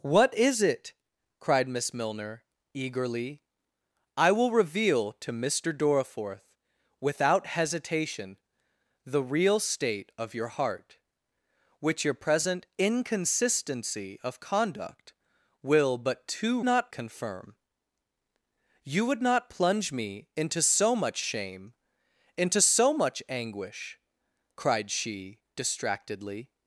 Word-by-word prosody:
"What 210 - +5
is 240 -2 +3
it?" 465 - 0 0.5
cried 130 -1 +3
Miss 120 -1 -3
Milner 110 -1 -7 0.3
eagerly. 130 0 -5 0.7
"I - - +7
will 240 +5 +3
reveal 200 - +2
to - - -9
Mister 135 +7 -1
Dorriforth, 135 -10 -2 0.4
without 145 +5 +2
hesitation, 155 - -3 0.7
the 145 +2 0
real 170 +11 +3
state 105 - -2
of 115 -1 -8
your 115 -1 -5
heart; 115 - -5 0.8
which 160 +2 0
your 145 -2 0
present 180 +4 0
inconsistency 190 - 0
of 125 0 -7
conduct 200 -1 -4 0.5
will 135 -3 +3
but 125 +1 -4
too 235 +2 -1
not 245 -1 +2
confirm." 115 - -11 1.3
"You 190 +12 0
would 280 0 -1
not 245 -1 +2
plunge 185 -1 +1
me 105 -5 -7
into 160 +2 -2
so 205 - +6
much 215 - -2
shame, 100 +1 -5 0.6
into 180 +4 +2
so 240 +9 +8
much 310 +1 -1
anguish!" 115 -5 -8 0.6
cried 105 -2 0
she, 100 0 -5
distractedly. 105 +4 -4
145 Hz, 110 wpm, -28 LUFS, -, 1.3 s, so